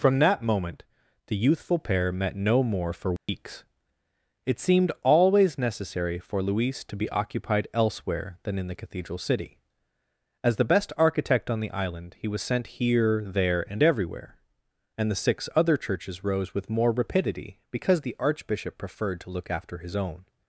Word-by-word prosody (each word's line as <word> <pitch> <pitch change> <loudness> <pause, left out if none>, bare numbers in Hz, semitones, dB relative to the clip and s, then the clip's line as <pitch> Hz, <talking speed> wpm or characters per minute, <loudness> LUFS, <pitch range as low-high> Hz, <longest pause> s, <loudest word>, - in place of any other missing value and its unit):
From 135 -1 +5
that 165 +8 +5
moment 100 -7 -2 0.4
the - - -2
youthful 150 - +2
pair 95 - 0
met 95 +2 -2
no 110 +6 +3
more 95 -8 -1
for 90 +1 -3
weeks. 90 - -8 0.8
It 130 -2 0
seemed 185 -1 +4
always 185 -1 +6
necessary 95 -7 -2
for 95 +2 -4
Luis 115 +7 -1
to - - -10
be 105 +2 -2
occupied 105 0 -1
elsewhere 100 -4 -1
than 100 -2 -4
in 95 - -3
the 90 - -6
Cathedral 90 -1 -8
city; - - -2 0.8
as 120 -1 +4
the 125 - +3
best 200 - +3
architect 150 -7 +3
on 115 - -1
the 110 -1 -3
island, 90 -2 -5
he - - -6
was 105 0 -3
sent 125 0 -3
here, 115 -3 +3
there, 90 -3 +1
and 105 +8 +1
everywhere; 115 - +1 0.6
and 110 -1 0
the 100 - -2
six - - 0
other 160 -1 +5
churches 95 -5 -6
rose 95 -1 -2
with 100 +1 -4
more 115 +1 +3
rapidity 125 +11 -2
because 185 -3 +2
the - - -6
archbishop 145 -8 -2
preferred 95 -5 -5
to 90 - -14
look 90 -1 -7
after 90 0 -5
his 90 +3 -8
own. 95 -3 -4
105 Hz, 170 wpm, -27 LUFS, 95-125 Hz, 0.8 s, always